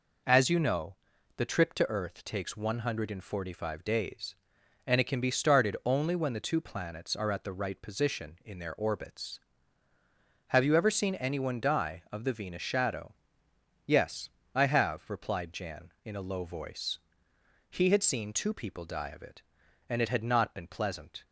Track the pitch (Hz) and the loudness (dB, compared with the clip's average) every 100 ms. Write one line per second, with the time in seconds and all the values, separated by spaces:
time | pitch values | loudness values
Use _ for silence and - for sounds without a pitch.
0 | _ _ - 127 131 170 143 87 82 - | _ _ 6 6 8 4 4 0 -2 -14
1 | _ _ _ - 120 - 165 - - 107 | _ _ _ -4 0 4 4 4 0 2
2 | 90 - - 104 90 104 107 117 117 113 | -4 -8 -6 -4 -4 -4 -2 -2 -2 -2
3 | 107 101 - 101 92 87 82 78 92 113 | -2 -6 -4 -4 -4 -4 -6 -4 0 0
4 | 95 - - - _ _ _ _ - 127 | -2 -8 -14 -16 _ _ _ _ 0 0
5 | 123 127 127 - 156 139 107 92 - 135 | 2 0 0 0 6 6 4 0 0 2
6 | 156 180 151 113 - 165 - 101 87 82 | 2 0 0 -2 0 -2 -2 -6 -6 -8
7 | - - 107 98 - 92 98 95 - 101 | -6 -2 0 0 -4 -4 -4 -4 -8 0
8 | 143 - 78 85 113 92 85 - 107 104 | 0 0 -10 -12 -12 -8 -8 -2 0 0
9 | - - - - _ _ _ _ _ _ | -6 -10 -14 -14 _ _ _ _ _ _
10 | _ _ _ _ _ 131 139 160 202 - | _ _ _ _ _ 4 6 4 4 0
11 | 196 190 131 139 131 123 131 151 80 87 | -2 -2 -4 -2 -2 -2 0 0 -2 -6
12 | _ 107 127 107 95 85 - 131 123 78 | _ -4 -4 -4 -6 -6 -4 0 0 -2
13 | 82 - _ _ _ _ _ _ - 143 | -12 -20 _ _ _ _ _ _ 2 2
14 | 92 - - _ _ 127 139 143 95 78 | 2 -6 -14 _ _ 0 4 4 2 -2
15 | - 101 - 95 85 - 87 78 85 _ | -6 -6 -2 -2 -4 -8 -8 -10 -14 _
16 | 113 101 92 95 85 87 78 - - - | -8 -6 -4 -4 -4 -6 -8 -6 -6 -6
17 | _ _ _ _ _ _ _ - 180 202 | _ _ _ _ _ _ _ 2 4 6
18 | - 123 107 - 208 214 101 - 82 80 | 4 0 -4 -2 -2 -2 -6 -6 -6 -4
19 | 73 76 - - _ _ _ _ _ 120 | -6 -8 -14 -16 _ _ _ _ _ 0
20 | 113 123 117 120 110 - 87 - 104 85 | 2 0 2 2 2 -2 -12 -4 -2 -4
21 | 76 - - | -12 -18 -20